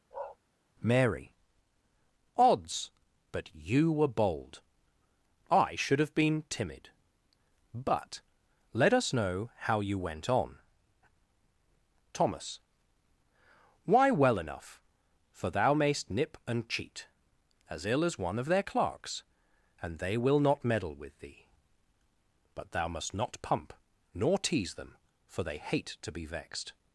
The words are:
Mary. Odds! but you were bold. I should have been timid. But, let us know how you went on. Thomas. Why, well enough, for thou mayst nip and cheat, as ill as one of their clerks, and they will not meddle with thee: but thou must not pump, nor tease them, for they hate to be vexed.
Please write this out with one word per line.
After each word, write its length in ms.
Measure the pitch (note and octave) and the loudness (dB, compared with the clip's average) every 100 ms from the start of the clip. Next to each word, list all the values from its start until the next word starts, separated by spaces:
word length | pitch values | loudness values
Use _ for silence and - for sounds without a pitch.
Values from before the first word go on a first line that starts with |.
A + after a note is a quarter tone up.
| _ C#5 - - _ _ _ _ | _ -12 -12 -14 _ _ _ _
Mary. 500 | G#2+ B2+ B2+ C#2+ - _ _ _ _ _ _ _ _ _ _ - | 2 4 4 0 -10 _ _ _ _ _ _ _ _ _ _ 4
Odds! 540 | B3 F3 D#2+ - - _ _ _ _ | 6 6 0 -10 -10 _ _ _ _
but 180 | F#2 - | -8 -8
you 400 | D#2+ D#2 C3 E3 | -16 0 2 4
were 160 | D3+ D3+ | 4 2
bold. 540 | A2+ G#2 D2+ B1+ - _ _ _ _ _ _ _ _ _ | 4 2 0 -8 -20 _ _ _ _ _ _ _ _ _
I 260 | F#3 - - | 2 2 -2
should 220 | - C#3 | 0 2
have 160 | D3+ | 2
been 300 | - D#3 D#3 - | 2 2 2 -4
timid. 420 | - F#2+ C2+ - _ _ _ _ _ _ _ _ | -4 -4 -6 -18 _ _ _ _ _ _ _ _
But, 480 | A#2 B2+ - - - _ _ _ _ _ | -8 -2 -2 -2 -16 _ _ _ _ _
let 220 | A2 D#3+ | 2 4
us 180 | B3+ - | 4 2
know 380 | B2+ G2 F2+ A#2 - | 0 0 -2 -6 -6
how 220 | - A2 | -2 0
you 180 | G2+ G2 | 0 -2
went 320 | F2+ D#2 G2 | -4 -6 0
on. 280 | B2 C2 - _ _ _ _ _ _ _ _ _ _ _ _ _ _ _ | 0 0 -10 _ _ _ _ _ _ _ _ _ _ _ _ _ _ _
Thomas. 460 | - D#3+ E2 - - _ _ _ _ _ _ _ _ _ - _ _ | -2 -2 -2 -10 -14 _ _ _ _ _ _ _ _ _ -20 _ _
Why, 260 | - A3+ C4+ | 4 6 6
well 280 | G3+ C3 G#2 | 6 4 4
enough, 420 | D#2+ C2+ - - _ _ _ _ _ | -2 -10 -14 -20 _ _ _ _ _
for 180 | - G2 | -6 -4
thou 240 | G2+ A#2 | 2 4
mayst 360 | D3+ D3 D3 - | 4 2 0 -4
nip 280 | G2 D#3+ - - | -2 -4 -6 -6
and 220 | A#2 A2+ | -6 -4
cheat, 380 | - - - - _ _ _ _ _ _ | -8 -8 -16 -20 _ _ _ _ _ _
as 160 | D#2+ | -8
ill 200 | F#2 C3 | -2 0
as 140 | E3+ - | -2 -2
one 200 | F2+ G#2+ | -4 -4
of 80 | C3+ | 0
their 160 | F#3 | 0
clerks, 640 | G3 B3 D#3 - - - _ _ _ _ _ _ | 0 -2 -2 -4 -12 -12 _ _ _ _ _ _
and 160 | F2 E2 | -10 -6
they 180 | F2+ A2+ | -2 0
will 240 | B2+ D3 | 2 4
not 240 | C#3+ C#3+ | 4 2
meddle 300 | A#2+ A2 F2+ | 0 0 -2
with 240 | C#2+ C#2 _ | -10 -16 _
thee: 280 | C#2+ - _ _ _ _ _ _ _ _ _ _ _ | -20 -20 _ _ _ _ _ _ _ _ _ _ _
but 180 | - D2 | -14 -8
thou 140 | F2 E2 | -4 -2
must 280 | E2 - | -4 -6
not 240 | F#2+ B2 - | -6 -6 -8
pump, 320 | - C#3+ - - _ _ _ | -4 -4 -4 -20 _ _ _
nor 240 | - B2 F#3+ | -4 0 0
tease 360 | - D3 F2 | 0 -2 -2
them, 240 | - C2 - _ _ _ | -10 -18 -20 _ _ _
for 160 | - | -6
they 140 | D#2+ D2+ | -6 -8
hate 400 | - - - - | -4 -4 -4 -12
to 100 | - | -12
be 140 | E2 D2+ | -10 -8
vexed. 480 | E2 - - - - _ | -10 -10 -12 -12 -18 _